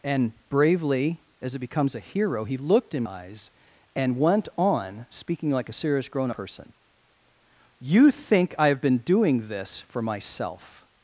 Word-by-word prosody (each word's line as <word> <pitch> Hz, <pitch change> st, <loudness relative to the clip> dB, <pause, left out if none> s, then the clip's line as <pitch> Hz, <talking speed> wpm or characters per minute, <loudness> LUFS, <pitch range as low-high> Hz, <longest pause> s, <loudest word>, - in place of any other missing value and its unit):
And 135 Hz, -5 st, 0 dB, 0.2 s
bravely, 150 Hz, 0 st, +2 dB, 0.2 s
as 130 Hz, +1 st, -7 dB
it -, -, -6 dB
becomes 135 Hz, +3 st, -2 dB
a -, -, -7 dB
hero, 200 Hz, -, -2 dB
he 135 Hz, +2 st, -4 dB
looked 185 Hz, -, +2 dB
in 125 Hz, -, -1 dB
eyes 95 Hz, +3 st, -12 dB, 0.5 s
and 130 Hz, -2 st, 0 dB
went 175 Hz, +9 st, +3 dB
on, 115 Hz, -, 0 dB
speaking 165 Hz, -3 st, -5 dB
like 130 Hz, -4 st, -1 dB
a -, -, -11 dB
serious 140 Hz, -2 st, -1 dB
grown 130 Hz, -3 st, -3 dB
person: 100 Hz, -4 st, -12 dB, 1.1 s
"You 215 Hz, -, +7 dB
think 215 Hz, -11 st, +1 dB
I 150 Hz, -1 st, +5 dB
have 140 Hz, -2 st, +2 dB
been 130 Hz, -3 st, +3 dB
doing 140 Hz, -, +2 dB
this 100 Hz, -2 st, -6 dB
for 120 Hz, -, -6 dB
myself? 110 Hz, -3 st, -6 dB
140 Hz, 160 wpm, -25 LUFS, 120-165 Hz, 1.1 s, You